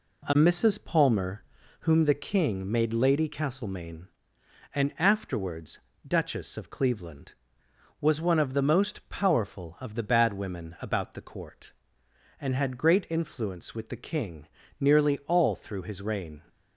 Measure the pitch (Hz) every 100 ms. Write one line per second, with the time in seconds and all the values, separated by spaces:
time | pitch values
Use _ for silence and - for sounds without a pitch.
0 | _ _ - 143 160 175 226 208 - 165
1 | 139 107 92 104 _ _ - _ - 160
2 | 151 - - 196 147 95 95 117 113 117
3 | 131 143 156 - 147 - 107 95 85 82
4 | 90 _ _ _ _ _ - 143 139 -
5 | 180 214 - 113 95 82 82 - _ _
6 | 135 170 - 101 82 - - - 131 110
7 | 87 73 - _ _ _ _ _ _ _
8 | 151 147 170 160 139 135 139 175 202 -
9 | _ - 196 139 101 - 85 - 123 107
10 | 104 117 117 98 95 87 82 80 104 104
11 | 95 - - 101 80 - - _ _ _
12 | _ _ _ _ 139 131 135 123 160 190
13 | - 165 160 - 107 90 - 117 - 117
14 | - 160 98 80 73 _ - _ 139 151
15 | 147 143 - 175 135 92 - 101 87 92
16 | 101 104 82 76 _ _ _